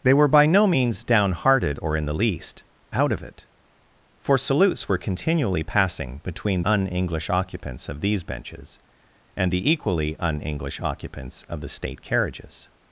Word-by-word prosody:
They 130 - +6
were 145 +1 +6
by 150 +1 +7
no 195 +6 +6
means 125 - +2
downhearted 105 - +3
or 80 -1 -1
in 75 -1 -1
the 75 +1 -3
least" 100 -3 -2 0.3
out - - +2
of - - -2
it," - - -16 0.7
for 140 - +2
salutes 140 +8 +2
were 95 - +3
continually 95 - -1
passing 80 -8 0
between 90 0 -2
un 100 0 +2
English 90 -3 -3
occupants 90 -9 -3
of 70 +1 -7
these 100 -3 0
benches 65 -6 -11 0.6
and 90 -1 0
the 90 +10 0
equally 85 - +1
un 80 -4 -1
English 70 -2 -5
occupants 65 0 -6
of - - -6
the - - -8
State - - -5
carriages. - - -3
95 Hz, 165 wpm, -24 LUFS, 80-125 Hz, 0.7 s, by